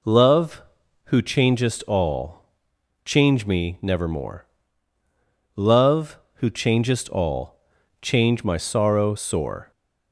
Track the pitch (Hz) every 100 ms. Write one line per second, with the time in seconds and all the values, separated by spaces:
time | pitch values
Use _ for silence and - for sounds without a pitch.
0 | 113 113 127 156 160 - - _ _ _
1 | _ 127 - - 127 120 120 - - 101
2 | 85 67 69 - _ _ _ _ _ _
3 | - 151 143 131 104 92 87 87 98 90
4 | 85 78 57 - _ _ _ _ _ _
5 | _ _ _ _ _ - 101 120 135 156
6 | 156 - _ _ 117 - 120 113 120 123
7 | - 92 82 65 65 _ _ _ _ _
8 | - 127 117 117 104 82 - 113 104 104
9 | 104 104 - 85 67 50 - _ _ _
10 | _